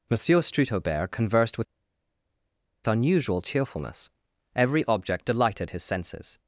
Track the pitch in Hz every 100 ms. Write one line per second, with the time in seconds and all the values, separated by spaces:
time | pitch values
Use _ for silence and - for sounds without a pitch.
0 | _ 117 - 170 151 - 135 101 85 76
1 | 90 - 110 113 113 - - _ _ _
2 | _ _ _ _ _ _ _ _ - 110
3 | 135 185 127 90 - 139 135 80 65 -
4 | - _ _ _ _ - 127 151 127 107
5 | 92 90 - 117 117 - 87 87 - 92
6 | - - - -